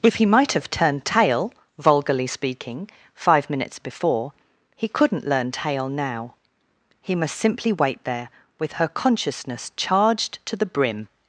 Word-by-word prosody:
If 230 -2 +7
he 225 - +4
might 225 +7 +5
have 155 -4 -2
turned 140 -4 +1
tail, 220 +1 +3 0.2
vulgarly 145 -3 +3
speaking, 130 - -6 0.2
five 155 -4 +3
minutes 140 -2 -4
before, - - -2 0.4
he 225 - -3
couldn't 295 - +1
learn 130 -3 0
tail 135 0 -3
now; 125 -4 -5 0.7
he 185 - -3
must 160 -4 -2
simply 225 0 +1
wait 140 -8 0
there 120 -1 -5 0.3
with 155 -1 -5
her 165 -1 +1
consciousness 145 - -2
charged 215 +5 +2
to 225 - -4
the 215 - +1
brim. 115 - -2
150 Hz, 150 wpm, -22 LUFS, 130-210 Hz, 0.7 s, If